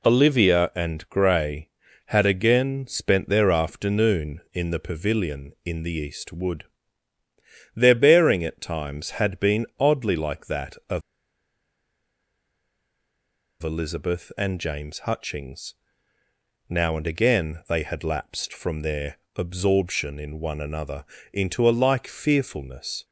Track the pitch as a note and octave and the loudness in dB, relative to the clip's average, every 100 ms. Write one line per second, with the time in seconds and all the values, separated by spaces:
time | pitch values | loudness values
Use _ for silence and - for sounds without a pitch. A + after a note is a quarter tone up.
0 | - B2 D3 C3 F#2+ F2 F2 F2 E2+ D#2+ | 4 4 4 6 4 4 2 0 -4 -4
1 | - G2 F#2+ F2 D2+ D2 D#2 _ _ _ | -4 2 2 2 0 -6 -12 _ _ _
2 | _ G#2+ G2+ F#2+ A2 B2 C3+ C3+ C3 - | _ 2 2 2 2 2 2 -4 -8 -6
3 | - F#2+ - G#2 G2+ E2 D#2+ - G2+ G#2 | 0 0 2 2 4 4 0 -2 -2 2
4 | A2+ F2+ D2+ D2 _ F2+ E2+ E2 - D#2+ | 2 2 -2 -10 _ -6 -4 -4 -6 -4
5 | G2+ A2+ E2+ C#2 C#2 _ E2+ E2 E2 D#2+ | -2 0 -2 -6 -12 _ -8 -6 -4 -4
6 | D2 - - E2+ F2+ E2+ - _ _ _ | -6 -10 -14 -6 -4 -4 -10 _ _ _
7 | _ _ _ _ _ - - - B2 A#2+ | _ _ _ _ _ -20 -18 4 6 8
8 | C#3 E3+ D#3+ F#2+ E2 - - E2 D2 C#2+ | 8 8 6 2 -2 -6 -6 -6 -4 -8
9 | - - G#2 F#2 G2+ G#2 A#2+ _ C#3 D3 | -10 -2 -2 2 0 2 -2 _ 2 2
10 | A2+ E2+ D2+ C#2+ - D2 C#2 - _ F2+ | 0 0 -2 -6 -6 -6 -6 -14 _ -8
11 | - _ _ _ _ _ _ _ _ _ | -8 _ _ _ _ _ _ _ _ _
12 | _ _ _ _ _ _ _ _ _ _ | _ _ _ _ _ _ _ _ _ _
13 | _ _ _ _ _ _ D#2+ D#2+ D#2 E2 | _ _ _ _ _ _ -6 -4 -4 -4
14 | F2 E2+ - - G2 F#2 D#2+ D2 D2 - | -4 -4 -6 -6 -4 -2 -4 -6 -8 -8
15 | - A#2 - D2 C2+ C2+ - _ _ _ | -6 -6 -6 -10 -10 -14 -16 _ _ _
16 | _ _ _ _ _ _ _ F2 E2 D#2+ | _ _ _ _ _ _ _ -2 0 -2
17 | D#2+ D#2 A#2 A2 D#2+ D#2 - E2 D2+ D#2 | -4 0 2 2 -2 -8 -4 -4 -4 -6
18 | D#2 D2+ - - - - F2+ D#2 D#2 D2 | -4 -4 -6 -12 -12 -6 -6 -4 -4 -4
19 | C#2+ - _ - F2 F#2 G2 G2 F2+ - | -6 -10 _ -8 -6 0 4 4 2 -4
20 | D2+ D2 D2 D#2 D#2 D2+ D2+ D#2 D2 C#2+ | -6 -8 -8 -6 -6 -4 -4 -6 -6 -8
21 | - - - G2+ F#2+ - A#2 A#2 C3 C3 | -12 -20 -10 -4 -2 2 2 4 2 2
22 | - - - C#3+ - D#2 C2+ C2 - - | -4 -4 0 2 0 -10 -12 -14 -12 -14
23 | - | -14